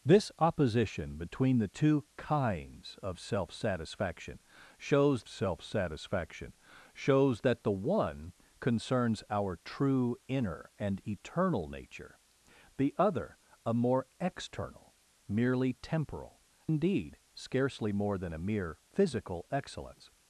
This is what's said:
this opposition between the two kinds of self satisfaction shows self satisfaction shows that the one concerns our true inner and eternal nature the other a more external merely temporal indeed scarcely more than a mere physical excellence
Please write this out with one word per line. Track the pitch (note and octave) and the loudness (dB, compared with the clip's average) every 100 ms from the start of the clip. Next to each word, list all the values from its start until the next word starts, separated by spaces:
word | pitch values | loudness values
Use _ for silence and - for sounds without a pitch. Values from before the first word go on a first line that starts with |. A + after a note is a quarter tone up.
this | B2+ G3+ - - | 8 6 6 0
opposition | D#3+ - C3+ A2+ G#2+ - D2 D2 | 2 4 2 4 0 -2 -8 -8
between | E2 - C3 B2 | -8 2 4 4
the | G#2 | 2
two | - D3+ D3+ - - | 2 4 4 0 -16
kinds | - D3+ B2 F2 C2+ C2 - - | -2 0 2 -2 -6 -16 -18 -8
of | G2+ E2+ | -8 -8
self | - G#2 F2 | -4 -2 -2
satisfaction | - A2+ F2+ D#2 - F#2+ - - - _ - - - | -4 -4 -4 -6 -4 -4 -4 -12 -14 _ -20 -20 -16
shows | - C#3+ C#3+ B2 - | 2 4 4 2 -4
self | - G2+ E2 | -4 -2 -4
satisfaction | - A2 F2+ D2+ - F#2+ D#2+ - - - - - - | -4 -4 -2 -6 -4 -4 -4 -10 -16 -16 -20 -20 -20
shows | - - C3+ C#3 A#2 | -4 2 4 4 2
that | C3 A#2+ | 0 2
the | A#2 | 0
one | G2 A2 G#3 G2 C#2+ E2 - _ _ | 0 0 0 0 -4 -14 -16 _ _
concerns | C3+ A#2 - B2+ A#2+ G#2+ - | 0 0 2 2 2 0 -2
our | G#2 G2+ F2 | -2 -2 -4
true | - - C#3 C3+ A#2+ A#2+ - | -10 0 2 4 2 -2 -4
inner | C3 G#2+ D2+ - _ | -2 -2 -4 -12 _
and | G#2 G2 - | -4 -2 -4
eternal | G2 - - F#3 B2 D2 | -8 -6 -2 0 0 -4
nature | C#2 C2 - - - _ _ _ - - - | -10 -12 -16 -18 -20 _ _ _ -20 -18 -2
the | C#3 - | -2 2
other | G3 C#3 D#2+ - _ _ | 0 0 -6 -14 _ _
a | A#2 | -2
more | A#2 A#2+ C3 - _ | 2 4 2 -2 _
external | F3 - - - E2+ C#2+ - _ _ _ - | -6 -6 -12 -8 -10 -10 -20 _ _ _ -4
merely | G2+ B2 B2+ C3 | 0 2 2 0
temporal | B2 - D#3+ C#3+ D#2 B1+ _ _ _ - | -4 -4 -2 -2 -8 -14 _ _ _ -2
indeed | D#3 E3+ E3+ D2+ - _ | 2 2 0 -2 -14 _
scarcely | - - B2+ C3+ - A2 | -18 -4 0 0 0 -2
more | G2+ G2+ G2 | 0 0 -2
than | F#2 | -4
a | D#2+ | -4
mere | F#2 G#2+ E2+ D2+ _ | -2 -2 -2 -8 _
physical | - G3 A2+ - E2+ - | 0 2 0 -6 -8 -4
excellence | C#3 - - C2 - - _ | -6 -6 -12 -12 -16 -20 _